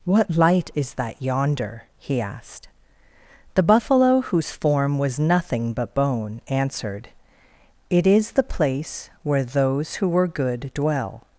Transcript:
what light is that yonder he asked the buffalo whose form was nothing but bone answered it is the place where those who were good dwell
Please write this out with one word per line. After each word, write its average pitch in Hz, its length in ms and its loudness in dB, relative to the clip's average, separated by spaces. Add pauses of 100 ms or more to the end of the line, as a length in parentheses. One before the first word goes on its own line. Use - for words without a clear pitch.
what 196 280 2
light 170 440 4
is 139 200 -4
that 120 280 -6
yonder 127 600 -2 (140)
he 127 240 -4
asked - 480 -12 (840)
the 185 80 4
buffalo 254 600 4
whose 170 280 -2
form 143 480 0
was 139 220 -2
nothing 139 540 0
but 120 200 -4
bone 113 540 -2
answered 131 640 -4 (800)
it 175 160 2
is 208 260 4
the - 120 2
place - 680 -4 (140)
where 143 200 0
those 135 520 0
who 185 120 0
were 180 200 2
good 127 440 -4
dwell 135 540 -4 (120)